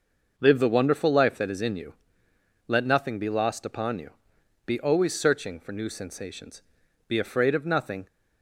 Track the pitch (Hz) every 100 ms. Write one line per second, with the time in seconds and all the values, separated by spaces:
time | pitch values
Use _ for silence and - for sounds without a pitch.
0 | _ _ _ _ 131 131 127 120 139 147
1 | 165 139 127 - 98 95 113 92 71 -
2 | _ _ _ _ _ _ - 120 123 139
3 | 135 107 107 107 110 - 110 - 113 107
4 | 73 _ _ _ _ _ - 120 147 165
5 | 180 - 151 139 101 85 - 101 110 -
6 | 92 - 92 - - - _ _ _ _
7 | _ 113 - 127 127 147 151 160 - 95
8 | 95 _ _ _